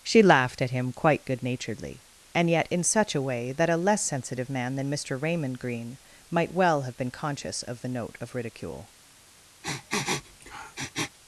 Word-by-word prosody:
She 225 -1 +8
laughed 135 -10 +7
at 130 -1 0
him 125 0 -2
quite 150 +3 +3
good 130 -2 -4
naturedly, 115 - -6 0.3
and 170 0 +4
yet 165 -2 +3
in 175 +1 +1
such 210 +5 +4
a 145 - 0
way 125 -2 -3
that 165 +4 +2
a 165 - +4
less 205 +4 +3
sensitive 130 -7 -3
man 130 -1 -3
than 135 0 -3
Mister 140 -1 -3
Raymond 150 -4 -2
Greene 120 +1 -7 0.3
might 170 0 +1
well 170 -6 +4
have 125 -2 -8
been 130 -2 -4
conscious 145 +1 -5
of 120 -2 -10
the 125 - -6
note 120 -3 -6
of 120 -1 -11
ridicule. 115 -4 -9
135 Hz, 170 wpm, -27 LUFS, 125-165 Hz, 0.3 s, She